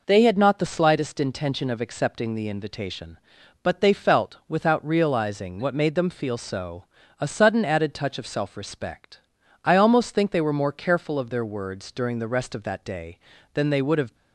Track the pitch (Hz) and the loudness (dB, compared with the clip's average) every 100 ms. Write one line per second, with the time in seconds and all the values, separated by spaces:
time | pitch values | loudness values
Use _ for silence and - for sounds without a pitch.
0 | - 208 233 196 202 202 175 - 160 156 | 6 6 6 6 4 4 -4 2 4 4
1 | 151 - 135 - 147 131 135 113 117 - | 2 -2 -4 -2 -4 -2 -4 -4 -6 -2
2 | 127 - 113 110 107 101 101 - 98 - | -4 -2 -4 -4 -6 -6 -10 -8 -10 -10
3 | 85 85 _ _ - _ 180 175 202 202 | -14 -18 _ _ -20 _ -2 2 2 4
4 | - 139 98 - _ 156 165 156 151 165 | 4 2 2 -10 _ -2 0 0 0 2
5 | 160 123 107 101 95 90 131 131 156 147 | 2 0 -2 -6 -10 -6 -4 0 0 0
6 | 180 - 139 120 - 101 90 87 _ _ | -2 -4 -6 -6 -6 -8 -8 -12 _ _
7 | _ _ 143 - 214 226 165 156 156 - | _ _ -8 4 4 4 0 0 0 -4
8 | 139 - 113 120 101 - 98 - 95 76 | -6 -6 -8 -6 -6 -8 -14 -12 -12 -12
9 | _ - _ _ _ _ - 185 214 240 | _ -20 _ _ _ _ 2 6 6 4
10 | 226 - 202 175 151 147 143 - - 175 | 2 -2 0 0 0 0 -2 -4 0 0
11 | - 147 120 120 113 104 95 95 - - | 0 -6 -4 -4 -4 -6 -8 -8 -12 -6
12 | 123 117 110 123 - 117 104 95 - 92 | -4 -4 -4 -4 -4 -8 -8 -8 -8 -10
13 | 82 85 _ - _ - 147 139 135 156 | -10 -16 _ -20 _ -4 0 0 0 0
14 | 123 _ _ | -2 _ _